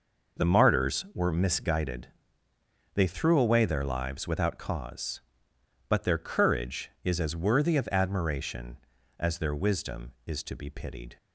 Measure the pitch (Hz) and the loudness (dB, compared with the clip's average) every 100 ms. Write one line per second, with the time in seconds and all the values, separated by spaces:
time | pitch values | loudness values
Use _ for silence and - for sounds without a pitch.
0 | _ _ _ - 85 98 123 69 67 - | _ _ _ 0 4 6 6 6 2 -2
1 | 196 - 90 82 92 - - 80 71 64 | -8 -2 0 2 0 0 -2 -2 -2 -6
2 | - _ _ _ _ _ _ _ _ - | -10 _ _ _ _ _ _ _ _ 0
3 | 92 - 160 165 117 117 104 73 69 65 | 0 2 2 4 4 4 4 0 0 -2
4 | 65 69 - 82 85 - - 82 60 67 | -4 -6 -4 0 -2 -2 -6 -4 -6 -10
5 | - - _ _ _ _ _ _ _ 107 | -10 -12 _ _ _ _ _ _ _ 0
6 | - 82 - - 196 67 60 - - _ | 2 0 0 2 2 2 -2 -8 -12 _
7 | 90 87 78 82 92 127 151 156 123 95 | -2 0 -2 0 2 2 2 0 0 0
8 | 95 98 82 71 - 62 60 62 _ _ | 2 0 0 -2 -4 -8 -10 -14 _ _
9 | _ - 85 82 78 73 101 92 - 57 | _ -4 -2 0 -2 0 0 0 -4 -8
10 | 58 - - 76 - 65 71 - 69 62 | -10 -12 -8 -8 -6 -8 -8 -8 -8 -10
11 | 60 - _ | -12 -16 _